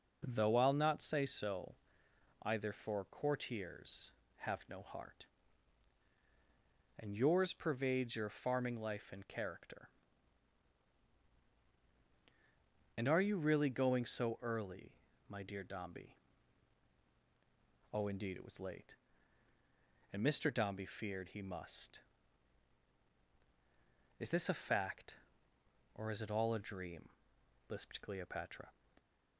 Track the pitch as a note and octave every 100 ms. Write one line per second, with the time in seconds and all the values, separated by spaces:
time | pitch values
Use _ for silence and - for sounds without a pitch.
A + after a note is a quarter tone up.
0 | _ _ C3 A#2 G#2+ A#2 C3 C#3+ D3+ D3+
1 | - D3+ C#3 - G#2 F#2 - - _ _
2 | _ _ - _ G#2 A2 G#2 - - G#2
3 | F#2+ - D3 D3 - A2+ F2+ D2 - -
4 | - - _ - - G2 - F#2+ G#2 F#2+
5 | G1+ _ - _ _ _ _ _ _ _
6 | _ _ _ _ _ _ _ _ _ -
7 | G#2+ G2+ C3+ F3+ F#3 - E3 C3 C3+ C3
8 | B2 A2+ G#2+ - B2+ B2+ B2 A#2+ G#2+ G#2
9 | - G2+ G2 - G2+ E2+ - - - _
10 | _ _ _ _ _ _ _ _ _ _
11 | _ _ _ _ _ _ _ _ _ _
12 | _ _ - _ - _ _ _ _ -
13 | A#2+ E3+ G3+ G3+ D3+ D3+ D3 B2+ C3 B2+
14 | A#2+ - A#2 A2+ A#2+ A2+ G2 F#2 - -
15 | _ _ - G2+ F#2+ G2+ F#2 F#2+ F2 F2
16 | - - _ _ _ _ _ _ _ _
17 | _ _ _ _ _ _ _ _ _ G#2+
18 | G#2 G2 G2 F#2 - - F#2+ F2+ - -
19 | _ _ _ _ _ _ _ _ _ _
20 | _ G2+ B2 D3+ D3+ B2 G#2 G2 F#2+ -
21 | G#2+ F#2+ F#2 G#2 F#2+ E2+ - - - -
22 | _ _ _ _ _ _ _ _ _ _
23 | _ _ _ _ _ _ _ _ _ _
24 | _ _ - F3 - E3 - A2 F#2+ -
25 | - - - _ _ _ _ _ _ -
26 | A2 G#2 G#2 G#2+ A2+ A2+ G2 G2 F2+ E2+
27 | - - _ _ - _ _ G#2 - -
28 | - F#2+ F2+ E2+ F2 - - _ _ -
29 | _ _ _